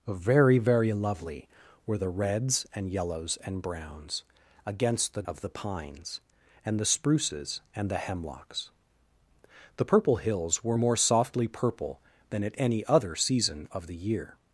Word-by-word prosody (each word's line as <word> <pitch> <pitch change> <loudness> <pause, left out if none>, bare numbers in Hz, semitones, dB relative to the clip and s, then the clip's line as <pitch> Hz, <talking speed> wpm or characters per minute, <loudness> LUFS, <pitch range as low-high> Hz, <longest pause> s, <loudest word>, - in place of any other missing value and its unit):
Very, 125 +7 +6
very 115 -2 +4
lovely 105 -5 -5 0.4
were 110 - -1
the 95 -2 -3
reds 105 +8 0
and 100 -2 -5
yellows 85 -3 -3
and 95 -1 -6
browns 80 -4 -7 0.4
against 115 +3 0
the 105 - -6
of 85 -6 -9
the - - -7
pines 70 -2 -9 0.4
and 110 0 -1
the 105 - -2
spruces 145 - +2
and 100 -1 -4
the 100 - -1
hemlocks. 80 -9 -7 1.1
The - - +1
Purple 210 +2 +5
Hills 85 -7 0
were 115 0 0
more 120 0 +3
softly 115 +1 +4
purple 120 +1 -4 0.3
than 105 -1 -3
at 105 +1 -5
any 120 -6 +1
other 160 +2 +4
season 105 - +1
of 90 -3 -9
the 90 - -10
year. 105 +5 -5
105 Hz, 150 wpm, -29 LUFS, 90-115 Hz, 1.1 s, Very